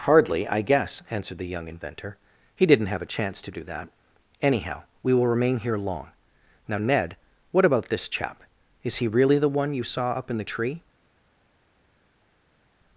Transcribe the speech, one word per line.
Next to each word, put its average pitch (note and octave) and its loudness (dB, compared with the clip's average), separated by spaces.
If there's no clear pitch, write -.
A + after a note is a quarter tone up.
"Hardly, A2 4
I G#2+ -2
guess," A#2 0
answered G2 -6
the F#2 -6
young F2 -8
inventor. E2 -12
"He F#3+ 4
didn't A#2+ 6
have F#2 -4
a - -6
chance G2 -4
to G#2 -10
do F2 -10
that. E2+ -10
Anyhow G#2 0
we B2+ 2
will B2 4
remain A#2+ 2
here A2+ -4
long. F#2 -6
Now, G#2 -2
Ned, G#2 -2
what F#3+ 4
about C3 2
this - -2
chap? - -8
Is A#2+ -4
he A#2+ 0
really C3+ 4
the D3 2
one C#3+ -2
you B2 -4
saw B2 -4
up B2 -6
in A#2+ -2
the G#2+ -4
tree?" B2+ -6